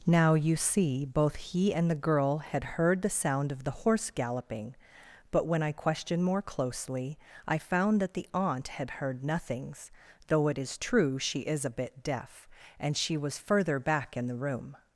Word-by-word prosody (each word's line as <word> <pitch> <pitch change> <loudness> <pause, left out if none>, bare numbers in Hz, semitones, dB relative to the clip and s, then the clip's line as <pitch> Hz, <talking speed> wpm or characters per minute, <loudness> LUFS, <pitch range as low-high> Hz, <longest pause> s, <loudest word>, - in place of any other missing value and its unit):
"Now 165 -2 +8
you 160 +1 +4
see, 150 -5 +2
both 150 +2 +2
he 190 +3 0
and 170 +1 +2
the 165 - +2
girl 145 -1 +2
had 145 -2 -4
heard 175 +2 +2
the 210 - +1
sound 140 -5 +1
of 135 -2 -8
the 145 - -2
horse 225 - +1
galloping; 120 -2 -5 0.5
but - - +2
when 165 -1 +1
I 150 -1 0
questioned 160 +3 -1
more 185 +2 +2
closely 130 -2 -5 0.3
I 160 - +2
found 190 +6 +2
that 190 -1 -2
the 180 - -5
aunt 180 -8 0
had 140 -4 -7
heard 135 -2 -5
nothings, 155 - -5 0.4
though 155 -1 +4
it 145 - 0
is 130 -3 -5
true 150 - +2
she 135 +1 -1
is 150 +2 -2
a - - 0
bit 130 +2 -8
deaf, - - -6 0.3
and 145 0 -1
she 165 - +1
was 145 -2 -3
further 190 -9 +2
back 145 -2 -1
in 120 0 -2
the 125 - -4
room. 140 +1 -5
150 Hz, 190 wpm, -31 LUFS, 135-170 Hz, 0.5 s, Now